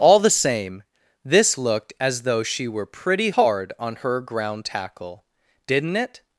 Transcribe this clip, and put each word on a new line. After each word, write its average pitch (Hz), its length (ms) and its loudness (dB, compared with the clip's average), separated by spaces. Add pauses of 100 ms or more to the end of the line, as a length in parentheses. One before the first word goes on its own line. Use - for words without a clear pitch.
All 175 160 8
the 208 140 4
same, 101 500 -2 (420)
this 139 360 4
looked 113 400 -2
as 131 220 -2
though 120 200 0
she 120 280 -6
were 107 160 -6
pretty 190 460 -2
hard 104 500 2
on 117 160 -6
her 127 260 -4
ground 107 420 -6
tackle. 92 640 -10 (420)
Didn't 143 280 -2
it? 240 240 -6 (200)